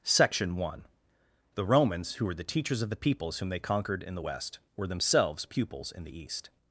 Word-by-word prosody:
Section 90 - +5
one. 90 -3 -5 0.7
THE 100 - -2
Romans, 110 - +4
who 120 - -1
were 90 - -2
the 90 +1 -8
teachers 140 - -1
of 115 - -2
the 110 - -3
peoples 85 - -1
whom 95 - -4
they 90 -1 -3
conquered 100 0 -1
in 90 +1 -9
the 85 - -6
West, 80 - -6 0.2
were 95 - -3
themselves 90 -1 +3
pupils - - -4
in 90 - -13
the 80 - -14
East. 80 -3 -8
95 Hz, 205 wpm, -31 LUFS, 85-110 Hz, 0.7 s, Section